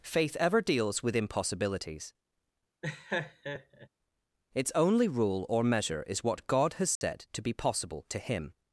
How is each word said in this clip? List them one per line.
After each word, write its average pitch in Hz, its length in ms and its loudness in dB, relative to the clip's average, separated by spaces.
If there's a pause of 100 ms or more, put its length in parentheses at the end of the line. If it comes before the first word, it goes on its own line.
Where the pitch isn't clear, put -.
Faith 160 360 0
ever 175 240 4
deals 113 420 2
with 117 120 2
impossibilities. 98 960 -2 (2500)
Its 127 220 -2
only 214 320 4
rule 104 420 2
or 117 140 2
measure 107 400 2
is - 200 -4
what 113 240 -2
God 139 260 2
has 185 160 -2
said - 420 -4
to 113 100 -8
be 117 120 -2
possible 85 540 -4
to 101 120 -6
Him. 85 340 -6 (180)